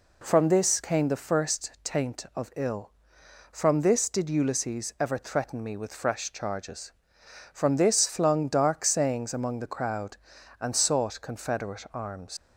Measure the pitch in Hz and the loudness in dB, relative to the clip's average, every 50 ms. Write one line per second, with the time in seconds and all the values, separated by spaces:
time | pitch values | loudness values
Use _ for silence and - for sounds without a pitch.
0 | _ _ _ _ - - - 160 156 160 185 190 185 - - - - - 170 156 | _ _ _ _ -2 4 4 6 6 6 4 4 4 2 0 0 -2 0 0 2
1 | 147 139 139 - - - 170 156 156 151 - - - - - _ _ - - 151 | 2 2 0 -2 -2 0 0 0 2 0 -4 -4 -6 -14 -14 _ _ -4 -2 -2
2 | 135 123 117 - - - _ 139 123 - - - 139 127 113 101 104 - _ _ | -2 -2 -6 -10 -16 -10 _ -10 -10 -8 -6 -6 -4 -4 -4 -6 -8 -12 _ _
3 | _ _ _ - - - - - - _ - - - 160 151 151 147 180 226 233 | _ _ _ -20 -20 -20 -20 -20 -20 _ -10 2 2 4 4 6 4 4 4 4
4 | - - - 196 175 151 151 151 143 135 131 - - 123 117 117 110 - - _ | 2 -2 -2 -2 -2 0 0 2 2 2 0 -2 -2 -4 -6 -6 -8 -8 -4 _
5 | 147 131 135 123 - - - 147 131 - - 120 113 110 107 101 107 107 - - | -2 -2 -2 -6 -6 -2 -2 -2 -2 -2 -8 -8 -8 -8 -6 -8 -8 -10 -10 -2
6 | - 123 110 - - - - - 120 104 98 98 - - - - - - _ _ | -2 -2 -2 -2 -8 -10 -8 -6 -6 -4 -6 -6 -8 -12 -14 -14 -16 -18 _ _
7 | _ _ _ _ _ - - - - - _ - - 143 139 135 170 220 220 - | _ _ _ _ _ -20 -20 -20 -20 -20 _ 0 2 2 4 6 4 4 6 4
8 | - - - - 170 156 151 156 156 135 - 139 139 151 160 - - - - 160 | 2 0 2 2 4 4 4 4 2 2 2 4 4 4 2 2 0 0 2 4
9 | 143 135 123 120 120 117 - 127 123 123 120 117 120 - - - 131 113 110 104 | 2 2 2 -2 -4 -6 -4 -4 -4 -4 -4 -4 -6 -8 -4 -4 -2 -2 -2 -4
10 | 101 101 - _ _ - - - - - - _ 117 123 120 - - - 156 131 | -6 -8 -12 _ _ -20 -20 -20 -20 -20 -12 _ -6 -4 0 0 2 2 2 2
11 | 117 107 - - - - 120 - - - 120 110 113 101 98 101 - - - 127 | 0 -2 -4 -10 -10 -10 -10 -8 -4 -4 -2 -2 -4 -6 -8 -10 -14 -12 -10 -8
12 | 110 101 98 95 90 90 - - _ _ _ | -8 -8 -8 -10 -12 -14 -14 -16 _ _ _